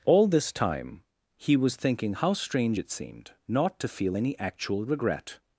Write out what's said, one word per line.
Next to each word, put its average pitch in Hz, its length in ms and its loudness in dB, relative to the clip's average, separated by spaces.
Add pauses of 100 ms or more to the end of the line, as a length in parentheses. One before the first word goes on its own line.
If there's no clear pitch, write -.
All 196 220 8
this 165 240 2
time 67 520 -2 (340)
he - 180 2
was 131 200 2
thinking 113 380 -2
how 170 220 0
strange 117 460 -2
it - 140 -6
seemed 58 400 -14 (160)
not 143 320 -2
to 131 100 -4
feel 92 280 -2
any 123 240 -2
actual 98 460 -4
regret. 120 540 -4 (200)